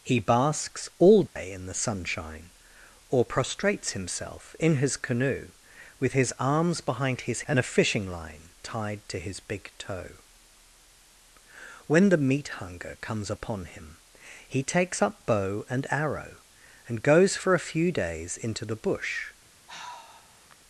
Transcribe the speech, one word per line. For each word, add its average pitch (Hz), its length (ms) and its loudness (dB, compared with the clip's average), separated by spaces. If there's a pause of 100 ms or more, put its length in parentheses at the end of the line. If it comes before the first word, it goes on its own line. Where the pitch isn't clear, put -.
He 123 160 2
basks 123 760 0
all 196 240 10
day 92 300 -6
in 92 160 -10
the 92 80 -8
sunshine, 85 760 -6 (600)
or 123 140 4
prostrates - 720 -2
himself 87 680 -10
in 160 200 4
his 131 180 0
canoe 120 560 -2 (480)
with 131 140 0
his 131 260 2
arms 156 400 2
behind 127 420 -2
his - 260 -4
and 123 100 4
a 120 120 0
fishing 120 360 2
line 82 440 -12 (120)
tied 104 460 -6
to - 100 -6
his 95 220 -8
big - 380 -10
toe. 92 380 -10 (1700)
When 180 240 8
the 175 80 6
meat 139 300 2
hunger 87 520 -10
comes 107 300 -6
upon 101 360 -6
him 76 320 -18 (500)
he 131 140 0
takes 180 380 0
up - 260 0
bow 104 440 0
and 131 200 -2
arrow 135 480 -4 (480)
and 117 160 -6
goes 170 340 6
for 185 180 2
a 165 100 0
few 170 280 0
days 85 440 -4
into 110 300 -6
the 110 100 -4
bush. - 580 -4 (1400)